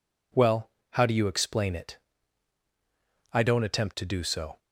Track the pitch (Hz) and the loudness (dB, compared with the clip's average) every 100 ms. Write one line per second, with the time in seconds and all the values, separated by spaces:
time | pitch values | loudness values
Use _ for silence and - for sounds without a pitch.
0 | _ _ _ 127 120 110 - _ _ - | _ _ _ 4 4 2 -6 _ _ 0
1 | 120 110 101 - - 117 101 85 - - | 2 2 0 -2 -4 -2 -2 -4 -10 -20
2 | _ _ _ _ _ _ _ _ _ _ | _ _ _ _ _ _ _ _ _ _
3 | _ _ _ 117 117 120 107 - 104 - | _ _ _ 0 2 2 0 -2 -4 -4
4 | 90 95 82 - 78 - _ | -6 -4 -4 -6 -8 -12 _